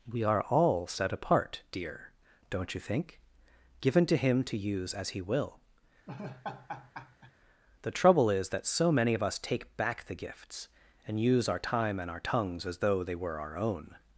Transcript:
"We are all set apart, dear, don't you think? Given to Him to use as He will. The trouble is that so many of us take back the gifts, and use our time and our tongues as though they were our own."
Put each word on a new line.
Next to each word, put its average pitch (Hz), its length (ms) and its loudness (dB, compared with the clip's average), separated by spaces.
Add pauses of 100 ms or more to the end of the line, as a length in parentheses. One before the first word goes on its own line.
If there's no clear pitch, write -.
"We 117 160 -2
are 104 200 4
all 120 440 4
set - 260 -2
apart, - 580 0
dear, 80 420 -10 (360)
don't 92 240 -4
you 92 60 -6
think? - 400 -4 (640)
Given 170 260 6
to 160 100 4
Him 131 280 4
to - 120 -4
use 98 360 -2
as 98 160 -6
He 98 120 -6
will. 104 380 -2 (2250)
The 117 80 -4
trouble 160 400 6
is 95 180 0
that - 180 -4
so 170 240 0
many 120 240 4
of 104 80 -2
us 98 160 -2
take - 380 -6
back 117 300 -4
the - 80 -10
gifts, - 540 -14 (380)
and 107 140 -4
use 120 280 4
our 90 100 0
time 107 420 -2
and 87 100 -6
our 85 100 -10
tongues 92 460 -2
as 90 120 -6
though 98 260 2
they 90 100 -4
were 85 240 -6
our 78 180 -8
own." 95 400 -4 (200)